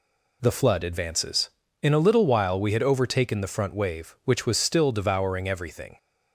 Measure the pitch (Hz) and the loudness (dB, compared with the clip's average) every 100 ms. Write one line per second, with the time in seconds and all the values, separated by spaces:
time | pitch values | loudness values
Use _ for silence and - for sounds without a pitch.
0 | _ _ _ _ 120 - 127 90 87 85 | _ _ _ _ 0 2 2 2 -2 -4
1 | 82 80 - - - _ _ _ 151 151 | -4 -6 -4 -6 -6 _ _ _ 0 4
2 | 170 233 180 117 95 95 104 113 127 131 | 4 4 4 2 2 0 0 0 0 0
3 | 127 - 127 107 95 - 98 92 98 80 | 0 0 0 -2 -4 -4 -4 -2 -4 -4
4 | 82 _ - 123 - 104 - 170 147 110 | -12 _ -2 0 0 0 0 2 2 0
5 | 98 95 95 92 95 92 85 - - - | 0 0 -2 -2 -4 -6 -8 -12 -16 -18
6 | _ _ _ | _ _ _